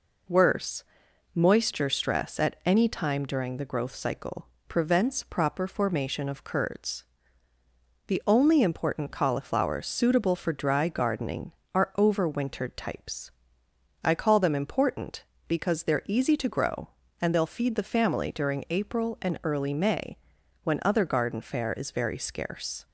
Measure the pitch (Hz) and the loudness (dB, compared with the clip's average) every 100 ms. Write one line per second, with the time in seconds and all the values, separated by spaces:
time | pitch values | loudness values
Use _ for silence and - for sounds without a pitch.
0 | _ _ - 180 175 - - - _ _ | _ _ 0 4 6 4 -4 -12 _ _
1 | _ _ _ 170 170 220 226 - 139 - | _ _ _ 4 6 6 2 -2 -2 -2
2 | - 85 - - 151 - 165 202 226 - | -2 -2 -2 -2 -2 0 2 4 2 0
3 | 151 139 139 135 127 127 139 123 123 - | -2 -2 -2 -2 -4 -6 -4 -2 -4 -4
4 | 120 117 - - - _ _ 170 156 175 | -6 -6 -8 -10 -14 _ _ -2 2 2
5 | 240 - - - 151 - 185 - 202 170 | 2 -4 -6 -2 -2 -2 -6 -2 0 0
6 | 135 - 139 139 - 156 113 - - - | -2 -4 -4 -6 -4 -2 -2 -4 -10 -10
7 | _ _ _ _ _ _ _ _ _ _ | _ _ _ _ _ _ _ _ _ _
8 | - 190 - 226 294 320 190 160 160 - | -4 -2 4 4 6 6 4 2 -4 -2
9 | 143 - 139 123 - 113 87 71 - - | -8 -2 0 0 0 0 0 -2 -6 0
10 | 240 247 202 180 - 143 139 139 165 - | 2 4 2 -2 -2 -2 0 0 0 0
11 | 120 110 117 - - _ _ 185 - - | -2 -2 -4 -6 -8 _ _ -2 0 4
12 | 214 202 170 143 139 - 131 - - - | 2 4 -2 -2 -4 -4 -8 -6 -10 -10
13 | - - - _ _ _ _ _ _ _ | -12 -14 -14 _ _ _ _ _ _ _
14 | 151 165 220 214 180 147 143 - 277 - | -2 0 4 4 4 2 -2 0 0 0
15 | - - _ _ _ 170 - 160 - 151 | -10 -10 _ _ _ -2 0 -2 0 0
16 | - 220 262 294 254 - - - - _ | 0 0 2 0 0 0 -2 -2 -10 _
17 | _ _ 170 170 165 - 240 220 190 226 | _ _ 0 2 0 -2 -2 -2 -2 0
18 | 226 120 76 - 143 139 - 175 208 233 | 2 0 -2 -2 -2 -2 -4 -4 -2 -4
19 | 226 220 185 - 160 147 139 143 202 185 | -4 -4 -4 -2 -2 -2 -2 0 0 -2
20 | - - _ _ _ _ 170 151 190 208 | -6 -14 _ _ _ _ -2 0 2 2
21 | 170 127 120 139 - 131 113 - - - | 2 0 0 -4 -6 -4 -2 -4 -4 -4
22 | 117 - - - - - - - - | -4 -4 -8 -8 -8 -8 -10 -12 -14